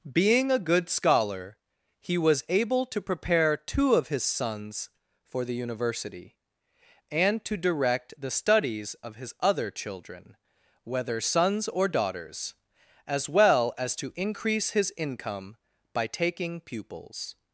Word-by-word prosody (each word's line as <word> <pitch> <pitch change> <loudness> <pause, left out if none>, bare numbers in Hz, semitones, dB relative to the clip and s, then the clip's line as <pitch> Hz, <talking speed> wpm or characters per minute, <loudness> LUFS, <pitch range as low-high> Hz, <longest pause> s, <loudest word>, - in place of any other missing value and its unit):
Being 220 - +4
a 260 - +5
good 175 -3 +2
scholar 105 - +2 0.4
he 175 - -2
was 155 -4 +4
able 235 +7 +2
to 215 - -3
prepare 170 -5 +2
two 260 - +1
of - - +4
his 140 -5 -2
sons 105 -1 -2 0.3
for 125 -1 -5
the 125 - -4
University, 120 -5 -5 0.7
and 200 +8 +2
to 215 - -2
direct 135 -9 0
the 135 -2 -6
studies 115 - +2
of 115 -2 -11
his 125 0 -10
other 195 +2 +2
children, 95 -4 -11 0.5
whether 120 -2 -3
sons 190 - +2
or 190 +2 +1
daughters, - - -3 0.5
as 140 -1 -2
well 185 - +6
as 125 -1 -1
to 135 - -7
increase 215 +3 -1
his 205 -3 +1
income 115 - -7 0.3
by 115 -2 0
taking 170 - -3
pupils. 115 - -10
155 Hz, 135 wpm, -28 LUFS, 120-195 Hz, 0.7 s, well